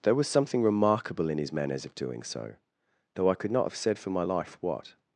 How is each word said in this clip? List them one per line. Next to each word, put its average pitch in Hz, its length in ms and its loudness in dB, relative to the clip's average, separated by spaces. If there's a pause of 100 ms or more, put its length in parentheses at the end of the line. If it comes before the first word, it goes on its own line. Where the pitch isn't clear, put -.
There 110 120 4
was 143 120 2
something 139 360 2
remarkable 104 640 2
in 76 80 0
his 73 160 -4
manners 69 320 -2
of 71 80 -14
doing 60 300 -6
so, 57 300 -10 (600)
though 95 160 2
I 92 60 4
could 104 160 -4
not 123 140 2
have - 100 -6
said 107 240 0
for - 100 -8
my 92 140 0
life 87 400 -2
what. 85 340 -6 (200)